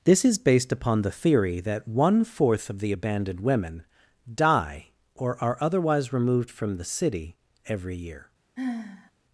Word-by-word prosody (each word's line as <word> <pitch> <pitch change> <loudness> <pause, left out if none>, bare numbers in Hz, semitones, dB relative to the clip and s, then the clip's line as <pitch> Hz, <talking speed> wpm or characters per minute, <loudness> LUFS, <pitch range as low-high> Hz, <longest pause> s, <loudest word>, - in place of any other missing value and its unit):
This 185 +7 +7
is 235 -6 +5
based 125 -4 +4
upon 110 -3 0
the 100 - -2
theory 100 - +2
that 105 +4 -5
one 160 - +4
fourth 165 - 0
of 100 - -9
the 105 0 -3
abandoned 100 -2 -4
women 95 -10 -1 0.5
die 110 - +2 0.3
or 125 -1 -4
are 120 +1 -1
otherwise 155 -5 +1
removed 120 -1 +1
from 100 -4 -6
the 85 - -10
city 85 -2 -3 0.3
every 95 -4 -6
year. 85 -4 -13
115 Hz, 150 wpm, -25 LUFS, 95-140 Hz, 0.5 s, This